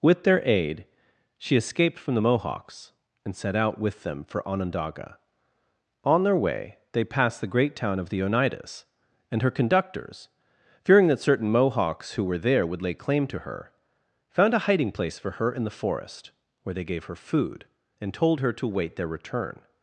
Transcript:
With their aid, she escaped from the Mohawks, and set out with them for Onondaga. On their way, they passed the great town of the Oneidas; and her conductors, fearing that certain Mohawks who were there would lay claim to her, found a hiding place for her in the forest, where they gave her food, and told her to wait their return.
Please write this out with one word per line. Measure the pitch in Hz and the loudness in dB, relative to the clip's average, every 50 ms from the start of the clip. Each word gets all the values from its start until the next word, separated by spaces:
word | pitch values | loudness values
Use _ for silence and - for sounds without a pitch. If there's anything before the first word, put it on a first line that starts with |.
| - | 6
With | 156 175 - - | 6 4 6 4
their | 196 185 - - | 4 4 4 4
aid, | 135 110 95 82 76 80 78 - _ _ _ _ _ _ _ _ _ _ | 2 2 2 2 -2 -4 -8 -10 _ _ _ _ _ _ _ _ _ _
she | _ - - 143 | _ -2 2 2
escaped | 120 110 - - - 170 165 - - | 2 2 0 0 0 0 0 0 -4
from | - - 127 | -6 -2 0
the | 113 | 2
Mohawks, | 107 117 123 117 - 78 58 - - - - - - - _ _ _ _ _ _ _ | 2 2 2 2 0 -4 -8 -8 -12 -18 -20 -20 -20 -20 _ _ _ _ _ _ _
and | 101 92 | -10 -10
set | - - 101 95 | -6 -6 -4 -2
out | 107 110 110 - - | 0 0 0 -2 -2
with | 107 104 - - - | -4 -4 -4 -4 -8
them | 90 73 71 73 | -8 -8 -8 -10
for | _ - 104 - | _ -6 -6 -4
Onondaga. | - 98 98 92 90 87 87 80 80 78 76 - - - _ _ _ _ _ _ _ _ _ _ _ _ _ _ _ _ _ _ | -4 -4 -4 -4 -4 -4 -4 -6 -6 -8 -10 -14 -14 -18 _ _ _ _ _ _ _ _ _ _ _ _ _ _ _ _ _ _
On | 135 156 175 | 2 2 4
their | 185 202 196 | 4 2 2
way, | 165 104 85 62 50 50 - - _ _ _ | 2 2 0 -2 -2 -8 -12 -16 _ _ _
they | - 117 | -2 -2
passed | 113 - - 139 127 117 - - | -2 0 0 2 2 2 0 -4
the | - 98 | -8 -2
great | 92 120 139 147 143 | 2 2 2 2 0
town | - 123 104 95 95 | -4 -2 -2 -2 -2
of | 90 82 | -4 -4
the | 110 95 | -2 -2
Oneidas; | 95 98 107 120 135 123 - - - - - - _ _ _ _ _ _ _ _ _ _ | 0 0 0 2 0 0 -2 -6 -12 -16 -18 -20 _ _ _ _ _ _ _ _ _ _
and | 117 113 | -2 0
her | 120 127 | 0 0
conductors, | - - 123 113 180 185 185 - - - - - - - - _ _ _ _ _ _ _ _ _ _ _ _ | 0 0 0 2 2 2 0 -2 -12 -12 -12 -12 -18 -20 -20 _ _ _ _ _ _ _ _ _ _ _ _
fearing | - 185 208 190 165 | 6 8 8 8 6
that | 139 120 | 2 2
certain | - 147 139 98 107 107 | 4 2 2 4 2 2
Mohawks | 110 120 131 135 113 120 92 82 80 - - - | 4 4 4 4 2 0 -2 -2 -4 -8 -12 -8
who | - - | -4 -2
were | 101 90 90 85 | -2 -2 -2 -2
there | 92 120 135 120 90 | 0 2 2 2 2
would | 82 90 85 | 0 -4 -4
lay | 90 90 85 | -4 -6 -6
claim | - - - 143 147 139 | -4 -2 -2 0 0 0
to | 135 - 85 | -2 -6 -10
her, | - - 55 50 - - _ _ _ _ _ _ _ _ _ _ _ _ | -10 -10 -12 -12 -14 -18 _ _ _ _ _ _ _ _ _ _ _ _
found | _ - 190 226 226 | _ 4 4 4 4
a | 214 - | 0 2
hiding | - 202 175 135 101 | 2 2 2 2 -2
place | - - 95 80 - - | -2 -4 -4 -4 -4 -6
for | - 98 | -8 -8
her | - - 113 120 | -4 -2 -2 -2
in | 120 127 110 | -2 -2 -6
the | 107 - - | -6 -6 -4
forest, | - 101 80 55 - - - - - - _ _ _ _ _ _ | -4 -2 -2 -4 -6 -12 -18 -20 -20 -20 _ _ _ _ _ _
where | _ 98 90 | _ -8 -6
they | 92 90 | -6 -4
gave | 82 90 82 - | -4 -6 -6 -6
her | - 87 | -10 -14
food, | - - - - 151 107 71 - - - _ _ _ _ _ _ _ | -14 -8 -2 0 0 0 -2 -6 -12 -20 _ _ _ _ _ _ _
and | - 98 - | -8 -8 -2
told | - 165 165 165 143 | 0 0 0 0 0
her | 131 123 | -2 -4
to | 113 - 135 117 | -2 -2 -6 -2
wait | 95 98 85 82 - | -2 -2 -4 -4 -4
their | - 90 80 | -6 -6 -6
return. | 82 80 - - - 123 101 - - - _ _ _ _ | -6 -10 -10 -8 -6 -6 -6 -8 -10 -16 _ _ _ _